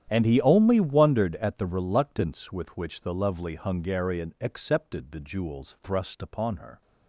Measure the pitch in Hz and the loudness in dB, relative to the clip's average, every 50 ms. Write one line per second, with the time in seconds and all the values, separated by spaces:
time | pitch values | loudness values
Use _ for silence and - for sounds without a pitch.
0 | _ - 107 113 113 113 113 127 - 135 165 214 220 226 240 226 190 143 135 147 | _ 0 0 2 4 4 4 4 6 6 6 8 6 6 6 4 2 4 4 4
1 | 151 151 139 113 98 87 78 78 110 104 - - 101 90 87 92 90 90 98 123 | 6 6 6 4 2 0 0 -2 -4 -4 -2 -2 -4 -2 -2 -2 -2 2 0 0
2 | 147 _ _ - - 78 71 - - - - 90 80 - - - 87 80 - - | 0 _ _ -4 -4 -4 -4 -10 -14 -10 -8 -8 -8 -8 -8 -8 -8 -8 -8 -8
3 | _ 92 87 92 101 101 92 85 87 85 80 80 - 98 92 90 82 95 95 92 | _ -6 -4 -2 -2 -2 -2 -4 -6 -8 -8 -6 -4 -4 -4 -2 -2 -2 -2 -2
4 | 90 92 90 85 82 82 - _ 117 123 _ - - - 151 151 _ _ - 80 | -2 -2 -2 -4 -6 -8 -8 _ -8 -8 _ -10 -2 -2 -2 -2 _ _ -10 -10
5 | 64 69 76 78 71 69 95 98 90 78 71 69 67 - - _ - - 95 95 | -10 -10 -14 -14 -12 -8 -6 -6 -6 -6 -8 -10 -12 -16 -20 _ -8 -4 -4 -4
6 | 92 - - _ 92 - - - 110 117 104 - - 58 60 _ _ _ _ _ | -4 -6 -12 _ -14 -12 -6 -6 -4 -4 -6 -8 -12 -18 -20 _ _ _ _ _
7 | _ | _